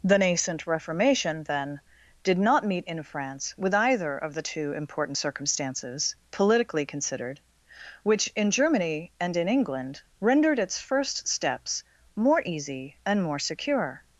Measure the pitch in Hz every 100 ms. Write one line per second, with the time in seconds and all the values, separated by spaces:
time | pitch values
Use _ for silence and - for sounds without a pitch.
0 | 185 202 185 170 - 160 - 160 - 165
1 | 247 262 175 156 151 143 139 143 _ -
2 | - _ 190 180 208 294 208 180 175 165
3 | 147 151 135 139 - - 190 202 240 247
4 | 160 139 156 151 151 160 147 147 151 -
5 | 147 139 147 - 143 - 135 131 123 127
6 | - - _ - 202 233 233 156 143 147
7 | - 127 123 139 _ _ _ - - -
8 | 208 214 - - 208 214 302 262 170 151
9 | 175 _ 175 175 170 262 214 135 131 139
10 | _ _ 214 277 311 262 185 - - 269
11 | 269 - - - 151 127 - - - _
12 | _ - 240 330 - 156 143 131 135 _
13 | 196 208 170 143 - 156 - 277 151 131
14 | _